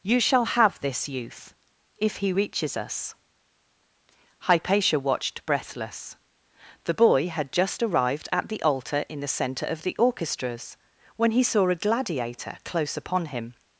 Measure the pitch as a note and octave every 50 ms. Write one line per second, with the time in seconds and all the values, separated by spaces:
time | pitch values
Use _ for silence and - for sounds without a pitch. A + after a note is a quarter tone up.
0 | _ F#3 A#3+ B3 - - C4+ B3 A#3 G#3+ - A#3+ A3+ G3 - - - C#3 B2+ -
1 | - - C3+ B2+ A#2+ A#2 - - - - _ _ _ _ _ _ _ _ _ _
2 | G#3+ G#3+ - - G3 G3 F3+ F#3+ G#3 - - - D#3+ C#3+ - A2+ G#2 A#2 - -
3 | - - - _ _ _ _ _ _ _ _ _ _ _ _ _ _ _ _ _
4 | _ _ _ _ _ _ _ _ - - F3 E3 - - F#3+ G#3 F#3 - D#3+ C#3+
5 | C3 C#3 A#2+ - - - _ - _ - D3 C3+ - - - B2 A2+ A2 - -
6 | - - - _ _ _ _ _ _ _ _ _ - - - _ _ - E3 -
7 | A#3 G#3+ D#3 C3+ D#3+ F3+ D#3 D#3+ C#3+ C#3 - F3 F#3+ F#3+ - - A#3 G#3+ F3 C#3
8 | B2 B2 C3+ - - - - F3+ - E3+ G#3+ - - D3+ C3+ C3+ - - D3+ D3
9 | - - D#3+ C#3+ C#3 C#3+ - - C#3+ B2+ C3 - - - D#3 D#3 - F#3+ - -
10 | A#3 B3+ B3 - E3 - - - C3 B2 A#2+ A#2 - - - _ _ _ _ _
11 | _ - _ - A3+ A3+ A3 B3 B3 - - G#3+ F#3+ F3+ F3+ E3 - G#3 A3+ B3
12 | C4 - E3 C3 A#2+ A#2+ A#2+ - - - - - _ - - E3+ D3+ C#3+ - D3+
13 | - - F3+ F3+ E3+ C3+ C3+ B2 A2+ A#2+ B2 _ _ _ _